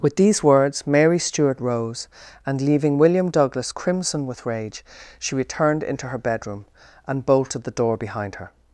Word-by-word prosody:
With 145 Hz, -1 st, +1 dB
these 200 Hz, +2 st, +4 dB
words, 140 Hz, -1 st, +4 dB
Mary 155 Hz, +4 st, +5 dB
Stuart 145 Hz, -4 st, 0 dB
rose, 120 Hz, -1 st, -4 dB, 0.4 s
and, 135 Hz, 0 st, -3 dB
leaving 145 Hz, +1 st, +2 dB
William 175 Hz, +4 st, +4 dB
Douglas 135 Hz, -6 st, 0 dB
crimson 180 Hz, -5 st, -2 dB
with 125 Hz, -2 st, -11 dB
rage, 110 Hz, -3 st, -7 dB, 0.4 s
she -, -, -4 dB
returned 150 Hz, +4 st, 0 dB
into 135 Hz, -1 st, -6 dB
her 130 Hz, 0 st, -6 dB
bedroom, 110 Hz, -4 st, -6 dB, 0.4 s
and 135 Hz, -2 st, -5 dB
bolted 135 Hz, -2 st, +1 dB
the -, -, -7 dB
door 115 Hz, -2 st, -1 dB
behind 105 Hz, -3 st, -8 dB
her. -, -, -15 dB
135 Hz, 165 wpm, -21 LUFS, 120-150 Hz, 0.4 s, Mary